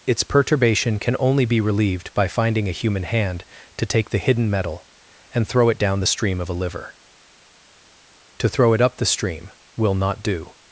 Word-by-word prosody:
Its 115 -3 +2
perturbation 120 -5 +2
can 120 +4 -1
only 130 0 +3
be 115 -1 +1
relieved 105 -3 -1
by 100 -2 +2
finding 110 +1 0
a 90 - -4
human 100 -4 -2
hand 95 -4 -2 0.3
to - - -2
take 110 -2 0
the - - 0
hidden 120 -4 +1
metal, 100 -2 -4 0.5
and 115 -3 0
throw 120 -2 +4
it 115 - +1
down 100 -1 0
the 95 - 0
stream 95 -3 +1
of 90 - -6
a - - -3
liver. 90 0 -7 1.4
To - - +2
throw 115 -3 +4
it 115 - +2
up 125 0 +3
the - - -2
stream, 85 -6 -1 0.3
will 110 -4 +1
not 95 +2 -2
do. 90 -7 -5
105 Hz, 190 wpm, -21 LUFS, 95-115 Hz, 1.4 s, throw